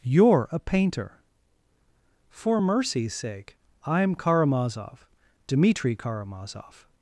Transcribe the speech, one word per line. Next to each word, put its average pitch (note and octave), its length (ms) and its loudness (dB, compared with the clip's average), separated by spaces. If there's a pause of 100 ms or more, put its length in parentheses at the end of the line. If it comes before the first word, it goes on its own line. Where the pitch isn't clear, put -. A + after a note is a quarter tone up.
"You're F#3 480 4
a E3 60 -6
painter!" F#3 600 -2 (1080)
"For A3+ 320 -2
mercy's F#3+ 560 0
sake! G#2 440 -12 (260)
I'm F3+ 320 0
Karamazov, B2+ 920 0 (420)
Dmitri C#3 480 2
Karamazov. G2+ 920 -12 (140)